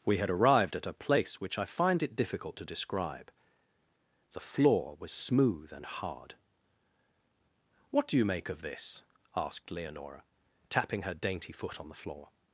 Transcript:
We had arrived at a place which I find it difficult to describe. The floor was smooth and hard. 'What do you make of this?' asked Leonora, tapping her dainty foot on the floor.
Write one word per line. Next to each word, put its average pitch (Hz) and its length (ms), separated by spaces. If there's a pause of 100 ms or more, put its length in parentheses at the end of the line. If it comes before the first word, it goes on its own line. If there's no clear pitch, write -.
We 104 140
had 95 120
arrived 104 460
at 87 120
a 90 60
place - 460
which - 180
I 101 80
find 175 360
it 123 160
difficult - 420
to - 80
describe. 82 680 (1000)
The - 80
floor 92 600
was 87 120
smooth 107 640
and 69 120
hard. 65 500 (1600)
'What 285 160
do 156 100
you 113 80
make 92 240
of 80 120
this?' - 420 (320)
asked 78 360
Leonora, 76 520 (460)
tapping 110 320
her 92 120
dainty 92 380
foot - 280
on 78 100
the 76 60
floor. 73 340 (240)